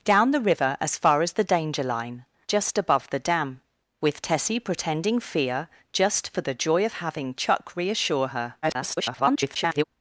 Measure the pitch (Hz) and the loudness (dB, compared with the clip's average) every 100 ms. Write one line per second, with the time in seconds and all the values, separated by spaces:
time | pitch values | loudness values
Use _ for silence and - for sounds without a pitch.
0 | - 202 247 285 208 160 135 139 160 - | 4 4 4 2 2 2 2 0 -4 2
1 | 170 147 175 - 202 175 156 147 131 117 | 4 4 2 0 2 2 0 -2 -2 -2
2 | 120 120 - _ - 208 196 - 180 139 | -6 -12 -16 _ -2 -2 0 -2 2 0
3 | - 139 - 170 139 131 _ _ _ _ | 2 -4 0 0 -2 -8 _ _ _ _
4 | 151 - - 156 - 233 - 175 - 156 | -2 -2 -2 0 0 -2 -2 -4 -2 -2
5 | 185 233 - 165 127 127 165 _ _ - | 0 -2 -2 -2 0 -2 -6 _ _ 0
6 | 196 - - - - 127 160 165 220 - | 2 2 -4 -6 -6 -4 2 2 2 -2
7 | 165 156 131 131 - - - - 180 220 | -6 -4 -6 -4 0 0 -2 -6 -4 -2
8 | - 147 131 131 120 - 156 - - - | 0 0 0 -4 -8 -4 -4 -4 -6 -4
9 | - 127 139 285 135 - 165 156 151 _ | -6 0 0 2 -2 0 -2 0 -2 _